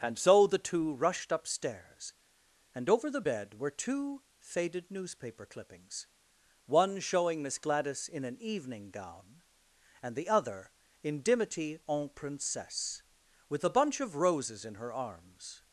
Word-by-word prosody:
And 115 Hz, -1 st, -2 dB
so 200 Hz, +2 st, +10 dB
the 195 Hz, -1 st, +3 dB
two 165 Hz, -5 st, -1 dB
rushed 170 Hz, +8 st, +1 dB
upstairs; 160 Hz, 0 st, -4 dB, 0.6 s
and 125 Hz, -1 st, -4 dB
over 295 Hz, +6 st, +5 dB
the 285 Hz, -1 st, -2 dB
bed 105 Hz, -, -3 dB
were 145 Hz, +2 st, -2 dB
two 275 Hz, -, -4 dB, 0.2 s
faded 175 Hz, 0 st, -4 dB
newspaper 170 Hz, -, -10 dB
clippings, 95 Hz, -1 st, -12 dB, 0.6 s
one 195 Hz, 0 st, +5 dB
showing 170 Hz, -5 st, +1 dB
Miss 135 Hz, -2 st, -3 dB
Gladys 145 Hz, -2 st, -1 dB
in 150 Hz, -5 st, -8 dB
an 125 Hz, 0 st, -7 dB
evening 130 Hz, -, -7 dB
gown, 95 Hz, -, -15 dB, 0.6 s
and 125 Hz, -2 st, -8 dB
the 145 Hz, +8 st, -5 dB
other 185 Hz, -, +2 dB, 0.3 s
in 150 Hz, -1 st, -3 dB
dimity 170 Hz, -, +1 dB
en 145 Hz, -1 st, -1 dB
princesse, 145 Hz, -1 st, -4 dB, 0.5 s
with 145 Hz, +3 st, -3 dB
a -, -, +6 dB
bunch 275 Hz, +4 st, +4 dB
of 270 Hz, -, -4 dB
roses 135 Hz, -, +1 dB
in 110 Hz, -2 st, -11 dB
her 120 Hz, +3 st, -9 dB
arms. 95 Hz, -7 st, -10 dB
150 Hz, 145 wpm, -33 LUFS, 120-185 Hz, 0.6 s, so